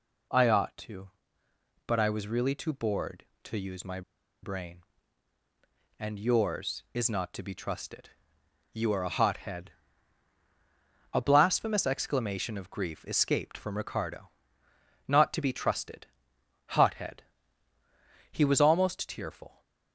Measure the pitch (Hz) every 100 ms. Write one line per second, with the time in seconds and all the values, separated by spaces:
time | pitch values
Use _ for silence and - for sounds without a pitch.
0 | _ _ _ 127 123 104 - - - 98
1 | 95 _ _ _ _ _ _ _ - 113
2 | 107 107 104 120 127 143 160 139 110 98
3 | 82 - _ _ - 107 95 92 95 92
4 | 92 _ _ _ - 95 87 87 _ _
5 | _ _ _ _ _ _ _ _ _ _
6 | 107 104 110 120 98 82 - - _ 123
7 | 117 104 90 - 95 95 - 90 - -
8 | - _ _ _ _ _ _ 113 110 101
9 | 90 - 110 92 - 87 90 _ _ _
10 | _ _ _ _ _ _ _ _ _ _
11 | _ 131 123 143 180 - 220 214 135 135
12 | - 139 110 98 - 104 90 - 87 78
13 | - - - 127 - - 107 101 - 110
14 | 87 80 98 _ _ _ _ _ _ _
15 | - 143 147 - 139 - 123 - - -
16 | - _ _ _ _ _ _ - 131 -
17 | - - _ _ _ _ _ _ _ _
18 | _ - _ - 143 139 147 170 185 -
19 | - - 90 - - _ _ _ _